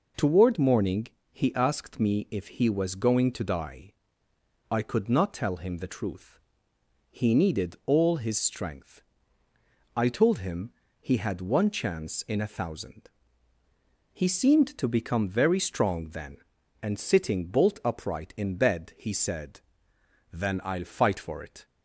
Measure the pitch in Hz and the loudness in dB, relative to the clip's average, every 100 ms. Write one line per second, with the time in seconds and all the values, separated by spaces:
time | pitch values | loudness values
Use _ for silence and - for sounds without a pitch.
0 | _ - 147 170 240 226 131 120 95 95 | _ -2 2 6 6 6 4 4 4 0
1 | 117 _ _ - 131 127 131 151 - - | -4 _ _ -2 -2 2 0 -2 -10 -2
2 | 107 104 - 104 - - 120 98 95 95 | 0 0 -2 -8 -10 0 0 0 -4 0
3 | 120 123 127 123 98 90 76 65 92 _ | 2 2 2 0 -4 -4 -4 -12 -20 _
4 | _ _ _ _ _ _ _ 113 110 117 | _ _ _ _ _ _ _ -4 -2 -4
5 | 104 131 202 - 104 87 90 87 90 - | 2 2 2 -2 -4 -4 -6 -6 -8 -6
6 | 95 78 - _ _ _ _ _ _ _ | -8 -8 -18 _ _ _ _ _ _ _
7 | _ - 120 117 196 110 87 - - 151 | _ -2 2 4 4 2 -2 -6 0 4
8 | 170 165 113 107 - - 90 71 - - | 4 2 -2 -2 -4 -4 -8 -8 -20 -20
9 | _ _ _ _ _ _ _ _ _ - | _ _ _ _ _ _ _ _ _ 0
10 | 120 - 233 165 92 85 110 _ _ _ | 0 4 2 2 -4 -6 -8 _ _ _
11 | - 120 104 90 92 139 208 - 104 82 | -2 0 0 -4 0 2 2 0 -4 -4
12 | 78 - - 107 107 - 85 80 - - | -8 -10 -4 -4 -4 -6 -8 -8 -14 -18
13 | - _ _ _ _ _ _ _ _ _ | -20 _ _ _ _ _ _ _ _ _
14 | _ - 180 - 254 311 285 - 123 117 | _ -2 -2 2 4 6 4 0 0 0
15 | - 120 101 104 151 185 - - 104 85 | 0 0 0 2 2 2 -2 0 0 0
16 | 80 78 71 69 _ _ _ _ 107 104 | -6 -10 -12 -16 _ _ _ _ -6 -6
17 | - 190 - 95 87 98 190 - 123 - | 2 2 2 -4 0 2 2 2 -4 -4
18 | - 78 92 - 98 92 123 87 82 - | -6 -6 -8 -6 -4 2 0 0 -8 -10
19 | 107 - - 82 73 - _ _ _ _ | -8 -4 -4 -4 -10 -18 _ _ _ _
20 | _ _ _ 85 98 95 95 90 87 - | _ _ _ -6 -4 -4 -4 -8 -8 2
21 | 113 95 - 76 - - _ _ | 2 2 -8 -10 -12 -18 _ _